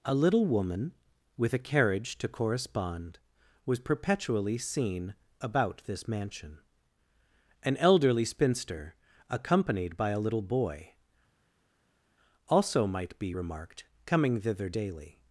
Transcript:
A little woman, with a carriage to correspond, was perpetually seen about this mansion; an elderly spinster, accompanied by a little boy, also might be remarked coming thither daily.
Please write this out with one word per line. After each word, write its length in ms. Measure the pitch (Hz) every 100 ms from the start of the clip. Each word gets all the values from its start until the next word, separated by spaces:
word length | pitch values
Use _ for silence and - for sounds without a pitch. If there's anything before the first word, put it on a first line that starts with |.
A 120 | -
little 320 | 139 165 226 202
woman, 460 | 110 92 90 156 - _ _ _ -
with 160 | 117
a 60 | 127
carriage 580 | - 147 113 98 117 -
to 100 | 113
correspond, 920 | - 113 123 - 107 90 85 85 - _ _ _ _ -
was 120 | 127
perpetually 800 | - 147 - 196 - 110 101 120
seen 560 | - 151 113 90 90 - _ _
about 420 | 123 135 104 -
this 220 | - 95 -
mansion; 500 | 107 101 - 76 76 _ _ _ _ _ _ _ _ _ _
an 160 | 131 135
elderly 480 | 175 190 139 117
spinster, 680 | 113 - 139 123 - 82 76 _ _ _ _
accompanied 680 | 123 - 185 190 101 87
by 140 | 85 104
a 100 | 104
little 220 | 107 113
boy, 540 | 95 127 104 76 82 _ _ _ _ _ _ _ _ _ _ _ _ _ _ _ -
also 380 | 170 202 139 101
might 320 | 92 90 -
be 160 | 95
remarked 560 | 90 87 80 82 - - _ -
coming 340 | 170 139 117
thither 300 | 110 98 98
daily. 500 | 110 101 80 78 _ _